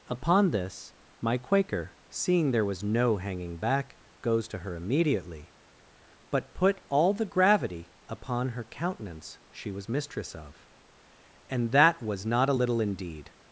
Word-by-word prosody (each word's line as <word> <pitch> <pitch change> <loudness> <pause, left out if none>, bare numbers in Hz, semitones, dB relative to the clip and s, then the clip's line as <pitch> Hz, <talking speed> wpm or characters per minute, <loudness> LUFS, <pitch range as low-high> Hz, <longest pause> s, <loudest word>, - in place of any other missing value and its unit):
Upon 175 +10 +3
this, 95 -2 -5 0.3
my 115 +2 +1
Quaker, 195 +11 0
seeing 175 -6 +2
there 115 -3 +2
was 100 -1 -4
no 115 +1 +2
hanging 90 -3 -7
back, 135 +8 -1 0.2
goes 115 -2 0
to - - -7
her 95 -3 -8
immediately, 95 - -1 0.8
but - - -2
put 195 +1 +2
all 155 +8 +4
the 220 +2 -2
gravity 185 - +2 0.2
upon 125 +1 -3
her 120 -1 -7
countenance 110 - -7
she - - -9
was 100 +2 -9
mistress 145 +5 -4
of, 75 -2 -16 0.8
and 120 -3 -2
that 150 +2 +7
was 105 -2 -5
not 120 +4 +3
a - - +3
little 125 -3 +1
indeed. 90 -8 -5
120 Hz, 145 wpm, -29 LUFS, 100-145 Hz, 0.8 s, that